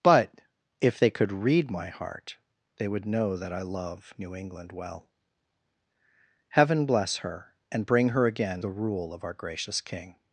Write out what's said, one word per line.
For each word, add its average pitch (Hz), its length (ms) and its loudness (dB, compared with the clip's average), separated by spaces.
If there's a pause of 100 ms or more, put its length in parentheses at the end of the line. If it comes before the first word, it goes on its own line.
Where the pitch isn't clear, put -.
"But, 156 380 6 (380)
if 123 180 4
they 117 140 6
could 101 200 2
read 127 380 2
my 90 200 -6
heart, - 480 -10 (400)
they 107 100 -2
would 101 180 -4
know 107 320 0
that 90 160 -6
I 92 80 -4
love 90 560 -8
New 92 180 -10
England 90 360 -12
well. 90 360 -12 (1400)
Heaven 151 360 4
bless 113 320 0
her, 87 360 -10 (180)
and 110 140 -2
bring 123 240 4
her 123 160 2
again 101 380 -2
the 98 120 -4
rule 98 420 -4
of 87 120 -10
our 87 100 -8
gracious - 480 -8
king! 90 340 -12 (160)